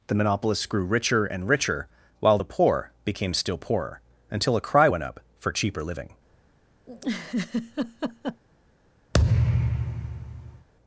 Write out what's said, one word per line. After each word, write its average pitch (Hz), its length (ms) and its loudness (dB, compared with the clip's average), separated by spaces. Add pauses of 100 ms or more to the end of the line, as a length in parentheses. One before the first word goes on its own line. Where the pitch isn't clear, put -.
The 107 80 0
monopolists 104 500 0
grew 98 200 0
richer 113 400 2
and 92 220 -6
richer, 104 400 0 (320)
while 107 180 6
the 95 100 0
poor 107 480 2 (120)
became 98 280 -2
still 87 260 -2
poorer, 90 420 -4 (300)
until 110 260 0
a 98 40 2
cry 147 280 4
went 87 180 0
up 62 160 -10 (200)
for 95 120 -2
cheaper 95 320 -4
living. 78 320 -8 (4000)